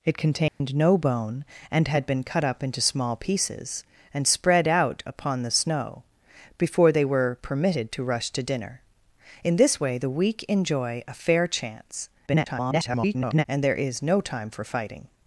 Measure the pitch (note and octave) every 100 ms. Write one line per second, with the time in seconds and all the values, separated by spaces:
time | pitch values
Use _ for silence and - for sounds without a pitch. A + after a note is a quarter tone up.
0 | - - D#3 C#3+ D#3 _ C3 C#3 D#3+ F#3+
1 | D3 A#2+ A2 B2+ - - - D#3 D3 D3+
2 | - C3 B2+ E3+ C#3+ B2 C3+ B2 - C#3
3 | A#2+ A#2 - G3 - - B2 - - _
4 | _ C#3+ C#3 - F3+ F3 D#3+ F3 C#3 -
5 | - - D3 B2+ A#2+ - - D3+ A2 -
6 | _ _ _ - - - E3 - E3 D3+
7 | C#3 C3+ B2+ B2 - C#3 F#3 D#3 A2 -
8 | B2+ A#2 - - B2+ C3 G#2 B2+ _ _
9 | _ _ - - E3+ F3 D4 - C#3 B2
10 | C3+ C#3 G3+ A3 - G3+ F3 C#3+ A#2+ A#2+
11 | - - - E3 E3+ - A#2 A2 - -
12 | - _ - D#3 - B2 B2+ C#3 - B2
13 | G#2 B2 B2+ D#3 D3 C#3 C#3 - C3+ A#2
14 | C#3+ G3 - B2 G#2+ - A2+ B2 G#2 G#2
15 | B2 _